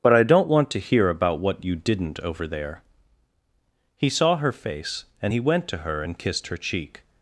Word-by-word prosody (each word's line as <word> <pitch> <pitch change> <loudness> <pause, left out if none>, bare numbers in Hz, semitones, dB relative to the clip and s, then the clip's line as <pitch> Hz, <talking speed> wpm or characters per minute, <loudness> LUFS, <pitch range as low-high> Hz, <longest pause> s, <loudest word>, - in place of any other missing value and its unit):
But 120 - +7
I 115 0 +9
don't 175 +9 +6
want 150 -3 +4
to 110 - -2
hear 100 -1 +3
about 85 -1 0
what 95 0 -2
you 90 -1 -2
didn't 85 -2 -3
over 85 -1 -6
there." 75 0 -8 1.1
He 145 - +1
saw 160 +6 +4
her 145 -3 0
face, 75 - -7 0.2
and 105 +2 -1
he 120 - +1
went 165 +7 +1
to 100 - -5
her 75 -1 -5
and 85 +2 -7
kissed - - -3
her - - -7
cheek. - - -6
100 Hz, 210 wpm, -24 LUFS, 85-135 Hz, 1.1 s, I